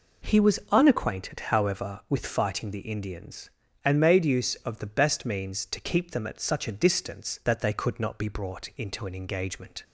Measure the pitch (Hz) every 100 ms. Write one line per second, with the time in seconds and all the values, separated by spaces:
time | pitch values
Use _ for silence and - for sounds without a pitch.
0 | _ _ - 214 208 202 - 220 302 -
1 | - 95 - - - 110 104 98 101 98
2 | _ 139 - - 101 - 107 101 104 107
3 | 95 85 - - - _ _ _ 143 147
4 | 160 185 160 127 120 - 127 110 107 117
5 | 147 - 127 98 95 95 - - - 170
6 | - 120 107 - - 151 - 101 180 -
7 | - 98 - - - 117 107 - 127 110
8 | 110 - 107 104 95 92 - - 101 -
9 | 98 92 92 92 95 - - - -